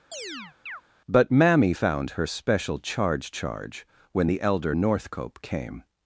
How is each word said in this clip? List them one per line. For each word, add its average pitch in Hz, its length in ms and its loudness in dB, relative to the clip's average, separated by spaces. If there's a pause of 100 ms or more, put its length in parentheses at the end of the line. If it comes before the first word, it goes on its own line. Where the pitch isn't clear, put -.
(1080)
But - 220 4
mammy 143 440 6
found 73 400 0
her 80 160 -2
special - 500 -2
charge 80 540 -2
charge 53 560 -10 (240)
when 87 180 2
the 92 140 0
elder 85 340 0
Northcope 92 680 -2
came. 60 400 -8 (240)